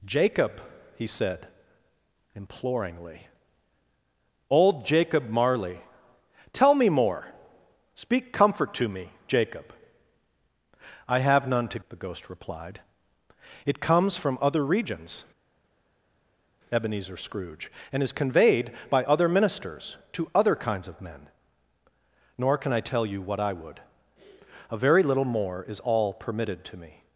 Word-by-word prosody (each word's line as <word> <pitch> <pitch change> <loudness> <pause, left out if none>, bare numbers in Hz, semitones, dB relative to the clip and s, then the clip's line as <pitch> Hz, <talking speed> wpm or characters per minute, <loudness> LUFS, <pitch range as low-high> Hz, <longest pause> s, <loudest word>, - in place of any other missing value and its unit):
"Jacob," 100 - +1 0.3
he - - -6
said, - - -4 0.9
imploringly. 100 -6 -8 1.2
"Old 180 +8 +5
Jacob 155 -4 +2
Marley, 115 -7 0 0.7
tell 275 +2 +7
me 265 -4 +4
more. - - +1 0.7
Speak 250 +1 -2
comfort 205 0 +3
to 120 -2 -1
me, 95 -3 -11
Jacob!" - - -1 1.3
"I 125 0 +2
have 140 +1 +4
none 120 -2 0
to," - - -7
the - - -17
Ghost - - -11
replied. - - -13 0.8
"It 140 0 -2
comes 175 +5 +3
from 140 -7 -2
other 140 +1 +2
regions, 135 - -3 1.5
Ebenezer 105 -6 -3
Scrooge, 85 -4 -9 0.2
and 135 +1 0
is 130 - -1
conveyed 125 -3 +3
by 130 -2 +3
other 160 +4 +4
ministers, 200 +2 -1 0.2
to 165 -2 -5
other 210 +2 +5
kinds 105 -6 -5
of - - -16
men. 75 -5 -16 1.1
Nor 135 +3 +2
can 135 -2 -3
I 115 - +1
tell 115 -1 -2
you 100 -2 -6
what 100 +2 -5
I 105 -1 -1
would. 80 -3 -15 0.9
A 115 - -6
very 150 - +6
little 135 -5 +1
more 100 -7 -3
is 105 0 -10
all 110 -4 0
permitted 110 -4 -6
to - - -13
me. 80 -3 -20
120 Hz, 125 wpm, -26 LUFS, 100-150 Hz, 1.5 s, tell